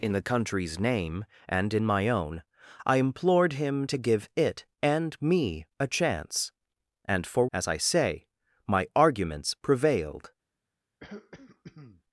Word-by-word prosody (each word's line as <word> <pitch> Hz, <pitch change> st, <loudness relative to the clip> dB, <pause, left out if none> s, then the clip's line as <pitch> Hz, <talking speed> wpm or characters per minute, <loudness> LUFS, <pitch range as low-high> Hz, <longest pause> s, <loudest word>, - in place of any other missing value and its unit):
In 110 Hz, -3 st, -1 dB
the 100 Hz, -, 0 dB
country's 95 Hz, -7 st, -2 dB
name 100 Hz, -5 st, -2 dB, 0.2 s
and 95 Hz, +3 st, -1 dB
in 110 Hz, +1 st, +2 dB
my 100 Hz, +1 st, +2 dB
own, 80 Hz, -9 st, -2 dB, 0.5 s
I 130 Hz, +1 st, +5 dB
implored 175 Hz, +7 st, +3 dB
him 140 Hz, -1 st, -2 dB
to 140 Hz, -, -1 dB
give 115 Hz, -4 st, 0 dB
it -, -, 0 dB, 0.2 s
and 155 Hz, +2 st, +1 dB
me 140 Hz, -, 0 dB
a -, -, -1 dB
chance; -, -, -1 dB, 0.5 s
and 95 Hz, -4 st, -1 dB
for 125 Hz, +7 st, +2 dB
as 90 Hz, -, -2 dB
I -, -, 0 dB
say, -, -, +1 dB, 0.4 s
my -, -, +1 dB
arguments 95 Hz, -, +3 dB
prevailed. 140 Hz, -, 0 dB
115 Hz, 130 wpm, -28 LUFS, 95-140 Hz, 0.5 s, I